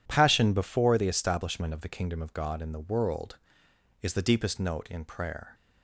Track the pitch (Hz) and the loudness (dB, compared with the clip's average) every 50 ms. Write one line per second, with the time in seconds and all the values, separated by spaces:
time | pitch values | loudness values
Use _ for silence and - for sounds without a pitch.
0 | _ - - 147 151 147 - - 117 107 98 98 92 - - 127 120 120 117 110 | _ 0 4 6 6 6 6 6 4 4 4 2 0 0 0 2 4 4 4 4
1 | 104 92 87 - - - 87 85 - 90 - - 90 80 78 80 - - - - | 2 2 0 0 0 0 0 0 -2 -6 -4 -4 -4 -4 -4 -6 -8 -10 -6 -4
2 | 92 87 85 80 80 78 _ 80 78 76 78 80 80 78 78 78 78 87 107 117 | -4 -4 -4 -4 -6 -6 _ -6 -4 -4 -4 -4 -6 -8 -8 -8 -6 -2 -2 0
3 | 113 92 78 - - - - _ _ _ _ _ _ _ _ _ _ _ _ _ | 0 0 -2 -4 -6 -10 -12 _ _ _ _ _ _ _ _ _ _ _ _ _
4 | - 95 - 98 87 117 117 113 - 98 - - 95 87 82 78 - - - 85 | -6 -2 -2 0 2 2 2 2 2 -4 -4 -2 -4 -4 -4 -4 -8 -8 -10 -10
5 | 78 - - - 87 82 78 - - - - _ _ _ _ _ | -10 -12 -8 -8 -6 -6 -6 -10 -14 -16 -20 _ _ _ _ _